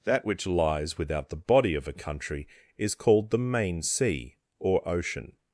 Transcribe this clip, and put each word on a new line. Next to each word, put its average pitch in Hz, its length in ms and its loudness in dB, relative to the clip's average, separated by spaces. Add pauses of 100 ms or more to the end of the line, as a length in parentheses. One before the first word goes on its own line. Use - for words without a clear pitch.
That 123 220 0
which 101 220 -2
lies 78 520 0
without 76 300 -4
the 80 80 -8
body 113 380 4
of 71 140 -4
a 71 60 -8
country 73 540 -8 (300)
is 104 180 -4
called 107 360 4
the 113 60 2
main 113 440 -2
sea 73 540 -2 (220)
or 95 300 2
ocean. - 460 -4 (200)